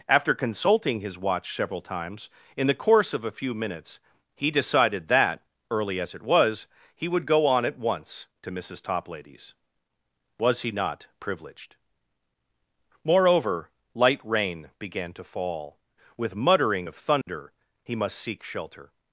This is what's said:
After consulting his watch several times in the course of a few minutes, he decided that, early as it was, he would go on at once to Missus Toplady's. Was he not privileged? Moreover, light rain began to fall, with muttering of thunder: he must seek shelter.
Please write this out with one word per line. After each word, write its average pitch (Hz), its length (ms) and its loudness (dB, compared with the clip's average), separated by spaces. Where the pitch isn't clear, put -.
After 143 260 4
consulting 131 680 0
his 95 160 -8
watch 92 380 -2
several 95 260 -4
times 90 480 -10
in 135 100 0
the 139 80 2
course 220 380 4
of 117 120 -6
a 110 60 -4
few 131 220 -6
minutes, 101 460 -8
he 147 160 -4
decided 120 560 2
that, 120 340 2
early 101 300 -2
as 87 160 -6
it - 60 -14
was, 113 460 2
he 165 120 -6
would 170 180 -2
go 156 200 4
on 127 200 2
at - 140 -4
once 104 480 -6
to 98 80 -8
Missus 92 300 -10
Toplady's. 85 720 -8
Was 120 220 2
he 117 100 -4
not 98 360 -4
privileged? 80 560 -10
Moreover, 160 680 4
light 127 300 4
rain 95 460 -2
began 90 340 -8
to 92 100 -14
fall, 85 540 -6
with 110 180 -4
muttering 110 540 2
of 78 80 -14
thunder: 87 580 -4
he 117 140 -8
must 104 200 -4
seek - 280 -10
shelter. 80 480 -12